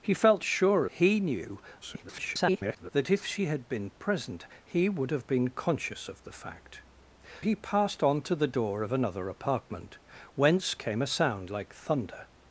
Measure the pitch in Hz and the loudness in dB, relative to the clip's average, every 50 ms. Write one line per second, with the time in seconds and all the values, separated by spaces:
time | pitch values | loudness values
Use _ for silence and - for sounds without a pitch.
0 | - - 185 - - 220 214 175 - - - - 185 190 202 180 127 90 - - | 2 0 2 6 6 6 6 6 2 -4 0 2 4 4 4 4 2 0 2 4
1 | 175 190 214 214 196 165 123 90 - 117 101 - - - - - - - - - | 4 4 4 4 0 0 -2 -2 -4 -8 -10 -12 -14 -20 -20 -18 -16 -14 -14 -14
2 | - - - - - - - - - 180 180 - 98 104 - - - - - 143 | -14 -14 -12 -10 -10 -8 -2 0 2 2 2 0 -2 -6 -6 -6 -12 -2 -2 0
3 | 135 165 196 196 - - - - 196 147 156 139 120 - 135 107 101 95 - - | 2 2 0 0 0 -6 -4 -2 -2 -2 -2 -4 -4 -6 -6 -4 -4 -8 -10 -6
4 | - 202 208 151 - - 95 82 - - - - - - - 175 180 208 196 160 | -2 -2 -2 -2 -2 -8 -10 -12 -12 -18 -20 -20 -18 -4 0 2 2 2 2 -2
5 | 135 127 156 131 117 - 135 127 123 127 - - - 175 151 127 - - 104 - | -2 -2 -2 -4 -2 0 2 2 2 0 -2 -2 0 0 0 0 -2 -8 -8 -10
6 | - - 90 - - - - - - - 87 - - - - - - - - - | -12 -12 -14 -14 -16 -18 -16 -12 -12 -14 -14 -14 -18 -20 -20 -20 -20 -20 -20 -20
7 | - - - - - - - - - 208 214 - - - - 208 208 196 - - | -20 -20 -20 -20 -20 -20 -16 -4 -2 -2 -2 -2 -4 0 2 2 2 2 2 2
8 | 160 139 143 151 - - 185 147 151 139 123 127 113 104 98 107 110 101 127 135 | 4 4 4 2 0 -2 0 0 0 0 2 0 0 0 0 -2 -2 0 0 0
9 | 123 101 87 95 92 95 - - - 139 135 113 - - 104 90 90 - - - | 0 0 -2 -4 -6 -6 -8 -4 -2 -2 -2 -2 -2 -8 -10 -10 -10 -16 -18 -20
10 | - - - - - - - 139 139 147 170 190 - - - - - 117 107 117 | -20 -20 -20 -20 -20 -10 0 4 6 6 6 4 2 -2 -6 -4 -2 -2 0 0
11 | 139 139 - - 165 135 110 98 92 87 101 104 98 - - - - - 156 139 | 0 -2 2 2 2 2 2 -2 -6 -6 -6 -6 -6 -8 -14 -14 -2 -2 0 0
12 | 104 85 - - - - - - - - | -2 -6 -10 -14 -16 -18 -20 -20 -20 -20